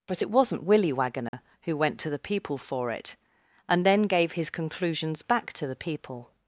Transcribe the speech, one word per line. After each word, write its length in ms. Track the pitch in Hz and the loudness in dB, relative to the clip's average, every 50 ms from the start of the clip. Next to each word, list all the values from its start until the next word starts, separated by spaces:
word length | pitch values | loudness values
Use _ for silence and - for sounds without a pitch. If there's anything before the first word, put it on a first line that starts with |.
| _ | _
But 160 | - 185 - | -4 -2 -2
it 100 | - - | -2 4
wasn't 320 | 208 254 277 - 180 - 147 | 4 4 4 4 0 -4 4
Willy 300 | 175 208 214 196 160 131 | 4 4 6 6 2 2
Wagoner 480 | 131 127 127 - 135 120 117 - 123 _ _ _ _ _ | 0 0 0 0 -4 -6 -6 -8 -10 _ _ _ _ _
who 140 | 170 160 | -4 0
went 220 | 143 156 147 - - | 2 0 0 0 -2
to 100 | - 160 | -4 -4
the 100 | 147 139 | -4 -6
people 380 | - - 208 196 - - 147 | -4 -2 -2 -2 -2 -4 -6
for 340 | 131 - - 139 127 123 120 | -6 -4 -4 -4 -2 -2 -2
it, 260 | 110 - - - - _ _ _ _ _ _ _ _ _ _ | -4 -6 -8 -12 -14 _ _ _ _ _ _ _ _ _ _
and 180 | - 175 180 180 | 0 2 4 6
then 180 | 190 196 208 214 | 6 6 6 4
gave 300 | 196 190 175 170 165 - | 4 4 4 2 2 0
his 160 | 175 160 - | -4 -4 -4
conclusions 760 | - - 165 156 - - 180 170 160 - 160 160 156 - - | -2 -4 -4 -4 -2 -2 -2 0 0 0 -2 -4 -4 -4 0
back 300 | - 147 - - - - | 0 0 0 0 -4 -6
to 140 | - 156 | -4 -4
the 80 | 135 131 | -4 -4
people. 560 | _ - 175 151 147 - - 127 120 120 _ _ _ _ | _ -4 -6 -6 -6 -8 -12 -12 -12 -12 _ _ _ _